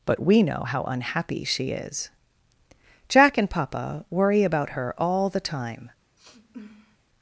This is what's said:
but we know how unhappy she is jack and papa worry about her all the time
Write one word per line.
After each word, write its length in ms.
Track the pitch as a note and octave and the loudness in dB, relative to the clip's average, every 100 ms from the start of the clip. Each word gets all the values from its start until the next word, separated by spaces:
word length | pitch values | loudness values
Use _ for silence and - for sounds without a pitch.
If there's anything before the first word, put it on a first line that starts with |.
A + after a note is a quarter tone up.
but 180 | - - | -2 0
we 200 | C#3+ A3 | 4 4
know 220 | E3 - A#2 | 4 0 -4
how 180 | C3 | -4
unhappy 600 | - B2+ B2 - - C#3 | -4 -6 -4 -6 -6 -6
she 280 | C#3+ - C3 | -4 -4 -4
is 380 | - - - - _ _ _ _ _ _ _ _ _ _ | -6 -8 -10 -10 _ _ _ _ _ _ _ _ _ _
jack 300 | C4 C#4+ C4 | 6 6 4
and 120 | G3+ | 0
papa 560 | F3 C3+ B2 C3 D3 - | -2 -4 -4 -6 -8 -6
worry 340 | F3 G3 G#3 | 0 4 4
about 260 | F#3+ D#3 C#3+ | 4 2 -2
her 240 | - B2 - | -4 -6 -2
all 320 | F3 F#3 G3 | 0 0 0
the 120 | G3 | -2
time 480 | - D3 A#2+ A2+ A#2+ _ _ _ - A#3 _ B3 G#3 - _ _ _ _ | -4 -6 -6 -8 -16 _ _ _ -20 -20 _ -20 -20 -20 _ _ _ _